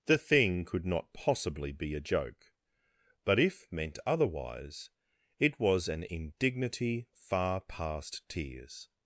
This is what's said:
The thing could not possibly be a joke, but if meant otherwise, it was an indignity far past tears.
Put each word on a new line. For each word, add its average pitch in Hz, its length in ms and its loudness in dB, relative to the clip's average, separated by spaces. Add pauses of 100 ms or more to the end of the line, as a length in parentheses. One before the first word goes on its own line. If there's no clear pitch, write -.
The 156 120 6
thing 98 480 4
could 87 200 -2
not 90 280 0
possibly 76 580 -2
be 73 220 -6
a 73 80 -4
joke, 71 520 -2 (720)
but 101 160 4
if 180 320 0
meant 80 340 -4
otherwise, 71 840 -2 (500)
it 147 200 2
was 95 280 4
an 82 160 -4
indignity 117 1080 -2
far 92 480 -2
past - 640 -8
tears. 64 640 -10 (160)